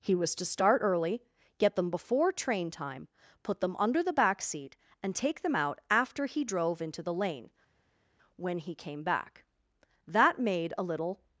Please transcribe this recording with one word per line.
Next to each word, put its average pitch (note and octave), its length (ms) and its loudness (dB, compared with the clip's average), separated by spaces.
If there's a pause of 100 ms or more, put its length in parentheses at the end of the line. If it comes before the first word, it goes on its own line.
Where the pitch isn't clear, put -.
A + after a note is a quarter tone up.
He G3 140 2
was F3 200 0
to F3+ 100 -8
start G#3 360 4
early, F#3 400 0 (380)
get G#3 160 4
them F3+ 160 0
before C4 400 2
train F#3+ 400 -2
time, C#3 380 -8 (340)
put - 160 -4
them F3+ 200 -2
under B3 240 2
the F4 100 -2
back A3 300 2
seat, C#3 340 -10 (240)
and F#3+ 140 -4
take C#4 260 -2
them D#4+ 140 0
out D3 340 0
after B3+ 380 0
he D4 160 -2
drove E3+ 380 0
into D#3+ 200 -8
the F3 120 -4
lane, E3+ 360 -4 (840)
when F3 240 -4
he E3 160 -8
came D3 260 -10
back. - 440 -4 (640)
That A#3 280 4
made F3+ 400 0
a F#3 60 -2
little E3+ 380 -4 (180)